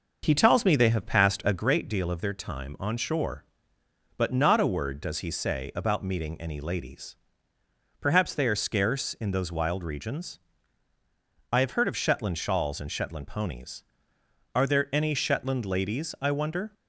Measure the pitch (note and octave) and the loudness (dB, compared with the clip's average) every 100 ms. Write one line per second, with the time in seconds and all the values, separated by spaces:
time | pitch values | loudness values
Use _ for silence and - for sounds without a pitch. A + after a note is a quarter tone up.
0 | _ _ - D3+ A3+ B3+ G3+ C#3 A#2 A2+ | _ _ 2 6 6 6 4 6 6 4
1 | - A2 G2 - - F#2+ A2+ E3 - G#2 | 2 4 4 4 0 2 2 0 0 -2
2 | F2 E2+ G2+ G2+ - C2+ C2+ - G2+ A#2 | 0 -2 -2 -4 -6 -6 -8 -6 -4 -4
3 | - D#3+ D#2+ B1 _ _ _ _ _ _ | -2 -2 -2 -4 _ _ _ _ _ _
4 | _ - A#2+ B2+ D3 A3+ D3+ F2 C#2 C#2 | _ -2 0 2 4 4 2 2 -2 -2
5 | E2 D2+ E2+ - - C#2 C2+ - F2+ F2+ | -6 -4 -6 -4 -2 -4 -4 -4 -2 -2
6 | F#2+ F2+ D#2 D#2+ D#2+ D2 D2+ F2+ C#2 C2+ | -2 -2 -4 -6 -6 -4 -4 -4 -6 -14
7 | - - _ _ _ _ _ _ _ _ | -18 -18 _ _ _ _ _ _ _ _
8 | C#3+ F3 F3+ - C3 G#2+ - G#2+ G2 C3+ | 2 2 2 0 0 0 0 2 2 0
9 | - - G#2 F#2+ E2+ E2 D#2+ F#2 E2+ D2 | -6 -4 -2 0 -2 0 0 -2 -4 -6
10 | A2 D3 F3 - _ _ _ _ _ _ | -6 -8 -8 -16 _ _ _ _ _ _
11 | _ _ _ _ _ B2 C3 - A3+ B2 | _ _ _ _ _ 0 0 0 -2 0
12 | - C3+ G#2+ E2+ - F#2 D2 C#2+ D2 - | 0 0 0 -2 0 0 0 -4 -8 -4
13 | D#2+ D#2+ D2 G#2+ G#2 B1 - - _ _ | -6 -6 -8 -4 -4 -6 -12 -16 _ _
14 | _ _ _ _ _ B2+ C3+ C#3+ C#3 D3+ | _ _ _ _ _ 0 2 2 2 0
15 | D#3 D3 - C#3+ C3 C3 G#2 F#2 F#2+ A#2 | 0 -2 0 0 0 -2 0 0 0 -2
16 | E3 - C#3+ C#3+ D3+ F3 G#3+ _ | -4 -4 -2 0 -2 -4 -6 _